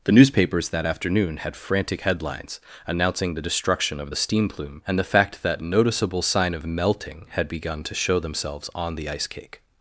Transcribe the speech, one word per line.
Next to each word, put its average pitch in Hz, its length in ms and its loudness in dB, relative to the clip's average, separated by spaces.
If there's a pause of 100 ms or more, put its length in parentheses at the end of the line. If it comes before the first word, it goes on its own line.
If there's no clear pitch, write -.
The - 80 2
newspapers 104 580 8
that 82 180 -2
afternoon 87 520 0
had - 180 -6
frantic - 460 -2
headlines 78 580 -4 (260)
announcing 87 480 0
the 78 80 -6
destruction 82 580 -2
of 73 120 -8
the 71 60 -8
steam 107 320 0
plume 73 400 -8
and 92 120 0
the 95 40 0
fact - 380 2
that 80 200 -2
noticeable 92 600 0
sign 90 320 0
of 80 140 -8
melting 85 640 -2
had 82 180 -2
begun 80 360 -6
to - 100 -8
show 90 240 0
themselves 76 560 -6
on 85 200 -4
the 76 140 -6
ice 71 180 -6
cake. - 340 -16 (200)